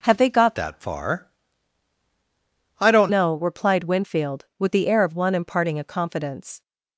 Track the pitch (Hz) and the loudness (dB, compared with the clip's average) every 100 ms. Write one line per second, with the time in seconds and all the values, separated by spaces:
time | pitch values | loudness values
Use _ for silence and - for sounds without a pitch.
0 | - 220 254 240 226 - 80 - - 76 | 2 2 2 4 2 0 -8 -8 -8 -6
1 | 80 175 _ _ _ _ _ _ _ _ | -4 -6 _ _ _ _ _ _ _ _
2 | _ _ _ _ _ _ _ _ 202 220 | _ _ _ _ _ _ _ _ 4 6
3 | 196 202 170 156 170 - 202 190 170 185 | 4 2 0 0 -4 -2 0 0 0 -2
4 | 196 165 143 139 _ _ 190 196 180 220 | -2 -4 -4 -8 _ _ -2 0 0 2
5 | 180 165 185 185 170 180 170 151 147 185 | 0 0 -2 -2 -2 -2 -2 -4 -6 -6
6 | 170 160 143 127 - - _ _ _ | -4 -6 -8 -10 -16 -20 _ _ _